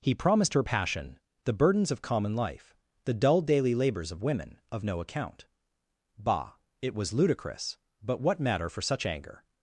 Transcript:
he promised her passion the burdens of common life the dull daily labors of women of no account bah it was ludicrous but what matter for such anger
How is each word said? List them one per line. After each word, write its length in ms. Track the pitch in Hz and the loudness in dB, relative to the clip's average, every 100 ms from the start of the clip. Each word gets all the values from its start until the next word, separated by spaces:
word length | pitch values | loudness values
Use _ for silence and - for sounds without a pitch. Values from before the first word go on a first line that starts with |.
he 140 | - | 0
promised 400 | 123 175 214 190 | 2 4 4 4
her 80 | 143 | 2
passion 580 | - 107 90 82 69 69 _ _ | 0 -2 -2 -4 -8 -16 _ _
the 100 | - | -4
burdens 380 | 104 160 202 196 | 2 4 4 0
of 100 | 139 | -2
common 320 | - 113 104 | -2 0 0
life 440 | 113 107 - _ _ _ _ | -2 -4 -6 _ _ _ _
the 100 | - | -4
dull 280 | 113 135 175 | 2 4 4
daily 340 | 156 143 127 | 4 2 4
labors 380 | 120 135 92 82 | 2 0 0 -6
of 100 | 87 | -4
women 380 | 120 131 71 - _ | -2 -4 -6 -18 _
of 140 | 110 | -6
no 160 | 104 87 | -4 -4
account 440 | 85 151 98 - - _ _ _ _ _ _ - | -4 -6 -8 -12 -20 _ _ _ _ _ _ -4
bah 360 | 107 87 57 - _ _ | 0 0 0 -14 _ _
it 140 | 127 | -6
was 160 | 107 98 | -4 -2
ludicrous 680 | 117 180 - - - - - _ _ | 2 2 2 -4 -8 -10 -12 _ _
but 200 | 104 127 | -4 0
what 180 | 143 175 | 0 0
matter 300 | 131 95 85 | 0 0 -2
for 120 | - | -4
such 240 | - 135 | -4 -2
anger 380 | 98 76 - - _ _ | -2 -6 -10 -20 _ _